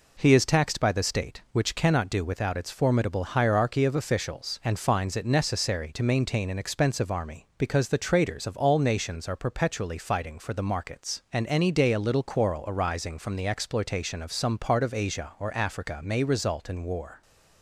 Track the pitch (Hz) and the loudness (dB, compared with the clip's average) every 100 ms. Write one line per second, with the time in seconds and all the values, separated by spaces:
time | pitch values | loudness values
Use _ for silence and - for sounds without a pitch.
0 | _ - 147 131 - 160 147 - 113 95 | _ 2 8 8 8 2 2 2 2 2
1 | - - - - _ 117 - - 165 151 | 0 -2 -6 -12 _ -2 -2 2 2 2
2 | 98 101 85 92 101 90 - - 135 120 | 2 -2 -2 -2 -2 -4 -8 0 2 4
3 | 101 92 90 135 117 104 117 - 135 143 | 2 -2 -2 2 4 4 2 2 2 0
4 | - 113 - - - - 120 107 - 101 | 0 -2 -2 -8 -10 -6 -2 0 2 2
5 | 95 104 101 147 - 107 - 90 78 - | 0 -2 0 0 0 -2 -2 -2 -4 -2
6 | 120 131 123 117 92 95 - - 143 - | 2 2 2 0 -2 -4 -6 0 0 0
7 | 98 90 80 80 _ _ 131 139 131 - | -2 -2 -6 -12 _ _ 0 0 0 -2
8 | - 175 170 - - - 139 151 135 110 | 2 2 2 -2 -8 0 2 4 4 0
9 | - 82 - 92 127 - 165 - 90 82 | -2 -8 -8 -4 -6 0 -2 0 -4 -6
10 | - 92 80 76 - 101 98 92 - 87 | -2 -2 -2 -10 -8 -4 -2 -2 -4 -12
11 | - - _ 120 113 151 185 156 131 110 | -8 -10 _ -4 0 2 2 4 4 2
12 | 104 131 - - 107 78 - 98 90 85 | 2 0 0 0 2 0 -4 -2 0 -2
13 | 87 78 - 95 95 107 - 117 98 95 | -6 -8 -6 -2 -2 -4 -2 -2 -2 -2
14 | 85 90 80 - 123 113 - 120 127 113 | -4 -6 -6 -2 -2 0 2 2 2 -2
15 | 101 - 73 - 104 113 101 - - 76 | -2 -4 -8 -8 -6 -2 -2 -4 -8 -8
16 | 85 113 135 127 101 78 - 90 85 90 | -4 0 2 2 0 -2 -6 -6 -4 -6
17 | 69 - _ _ _ _ | -8 -16 _ _ _ _